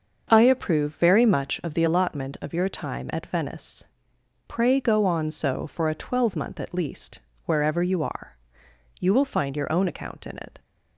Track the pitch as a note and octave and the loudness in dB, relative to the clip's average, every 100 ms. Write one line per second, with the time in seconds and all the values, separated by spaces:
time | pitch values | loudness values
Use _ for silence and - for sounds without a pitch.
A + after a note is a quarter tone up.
0 | _ _ _ A3 A#3+ C4 - D#3 D3 - | _ _ _ 6 6 4 2 0 0 2
1 | F3 G3+ A#3+ D3 C3+ - E3 D3+ E3 E3+ | 4 6 4 2 0 -6 -4 0 2 2
2 | F#3 C#3+ C3+ C#3+ D3+ E3 F#3+ - D3 B2 | 0 -2 -8 -8 -6 -4 -4 -4 -6 -6
3 | C3 E3 - E3+ C#3+ - - - - _ | -6 -6 -4 -4 -4 -8 -12 -16 -20 _
4 | _ _ _ _ _ - A#3+ C4+ A#3+ G#3+ | _ _ _ _ _ 0 2 4 2 2
5 | G3 E3 D#3 - C#3+ C3 D3 - D#3+ D#3 | 2 0 -2 -2 -2 -2 -6 -2 -2 -2
6 | - B3 A#3+ D#3+ - - - F3+ D#3+ - | -4 0 0 0 -6 -6 -6 -4 -4 -6
7 | - - _ _ - D#3 D3+ D#3 F3+ F#3 | -14 -18 _ _ -2 0 0 0 -2 -2
8 | C#3+ - - _ _ _ - _ _ _ | -2 -6 -12 _ _ _ -20 _ _ _
9 | F3+ A3 C#4+ F#3 C#3 C#3+ - E3+ F#3+ - | 2 2 2 0 -2 -4 -2 0 0 -4
10 | - - - - - - _ _ _ | -12 -10 -10 -10 -12 -16 _ _ _